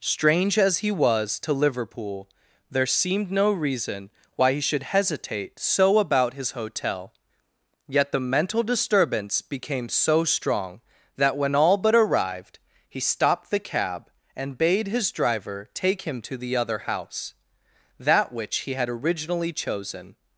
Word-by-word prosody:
Strange 180 Hz, +7 st, +3 dB
as 195 Hz, -4 st, +4 dB
he 210 Hz, -, -1 dB
was 115 Hz, -, +1 dB
to 155 Hz, -, -1 dB
Liverpool, 115 Hz, -8 st, -3 dB, 0.4 s
there 130 Hz, 0 st, +1 dB
seemed 190 Hz, +7 st, +1 dB
no 200 Hz, +2 st, +3 dB
reason 125 Hz, -, -3 dB, 0.3 s
why 130 Hz, 0 st, +4 dB
he 145 Hz, +2 st, -3 dB
should 145 Hz, 0 st, 0 dB
hesitate 155 Hz, -, -2 dB
so 195 Hz, +2 st, +4 dB
about 130 Hz, -, +2 dB
his 135 Hz, -2 st, -4 dB
hotel; 110 Hz, -5 st, -6 dB, 0.7 s
yet 140 Hz, 0 st, +1 dB
the 135 Hz, -, +1 dB
mental 155 Hz, -, 0 dB
disturbance 195 Hz, -, +1 dB
became 130 Hz, +3 st, -6 dB
so 160 Hz, +1 st, +4 dB
strong 95 Hz, -, -1 dB, 0.4 s
that, 140 Hz, 0 st, +2 dB
when 140 Hz, 0 st, 0 dB
all 160 Hz, +7 st, +5 dB
but 220 Hz, +3 st, +4 dB
arrived, 95 Hz, -, 0 dB, 0.3 s
he -, -, -9 dB
stopped -, -, +1 dB
the -, -, +2 dB
cab -, -, -4 dB, 0.3 s
and 135 Hz, -1 st, -6 dB
bade 185 Hz, -, +2 dB
his 220 Hz, -1 st, 0 dB
driver 100 Hz, -3 st, -3 dB
take 190 Hz, +1 st, -1 dB
him 135 Hz, -7 st, -5 dB
to 130 Hz, +4 st, -8 dB
the 125 Hz, +1 st, -5 dB
other 115 Hz, -3 st, -1 dB
house, -, -, -5 dB, 0.7 s
that -, -, +3 dB
which 115 Hz, -3 st, -3 dB
he 135 Hz, -, -5 dB
had 125 Hz, -2 st, -1 dB
originally 165 Hz, +6 st, -2 dB
chosen. 100 Hz, -10 st, -6 dB
140 Hz, 145 wpm, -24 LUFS, 120-185 Hz, 0.7 s, all